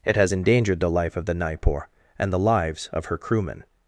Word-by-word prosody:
It 110 - +2
has 100 -2 +4
endangered 100 0 +3
the 85 0 +1
life 85 0 -1
of 85 - -4
the 85 - -1
Naipor 80 -4 -3 0.3
and 95 0 -1
the 90 - 0
lives 90 -7 +1
of - - -4
her - - -3
crewmen. 110 -6 -3
90 Hz, 215 wpm, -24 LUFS, 85-105 Hz, 0.3 s, has